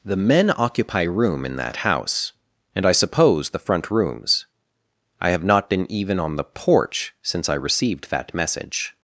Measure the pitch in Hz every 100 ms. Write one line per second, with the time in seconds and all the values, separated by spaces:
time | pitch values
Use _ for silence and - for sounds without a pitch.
0 | 98 95 101 156 202 - 117 - 107 101
1 | 85 92 117 71 65 65 60 - 110 73
2 | 50 - - _ _ _ _ 98 92 90
3 | - - 160 80 76 - - 90 - 110
4 | 85 57 - - - _ _ _ _ _
5 | _ _ 87 90 92 101 - 95 - 107
6 | 98 95 78 73 - - - 147 - -
7 | - _ - 87 80 73 69 - 127 85
8 | - 69 - 87 80 - - - - _
9 | _